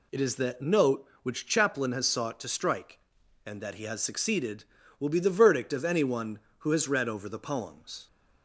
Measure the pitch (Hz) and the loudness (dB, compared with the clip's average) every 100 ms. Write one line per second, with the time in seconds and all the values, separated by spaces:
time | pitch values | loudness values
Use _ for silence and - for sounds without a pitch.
0 | _ 135 135 117 127 - 143 208 143 139 | _ -2 -2 -2 -4 -4 2 4 6 4
1 | - _ 127 123 - 226 208 139 131 127 | -6 _ -6 -6 -2 2 2 2 -2 0
2 | 123 131 113 - 123 - 180 107 - - | -2 0 -4 -6 -8 -2 -2 -2 -6 -20
3 | _ _ _ _ - 104 104 98 107 107 | _ _ _ _ -12 -10 -10 -8 -8 -6
4 | - - - 202 120 107 - _ - _ | -6 -4 -2 -2 -2 -8 -14 _ -20 _
5 | 147 170 190 180 220 139 117 135 165 175 | -2 2 0 6 6 6 0 -4 0 2
6 | 135 120 110 104 _ _ 151 160 135 135 | 2 0 -4 -8 _ _ 0 0 2 0
7 | 117 107 98 104 - 139 92 73 - - | -2 -4 -8 -10 -6 -6 -6 -14 -16 -16
8 | - _ _ _ | -16 _ _ _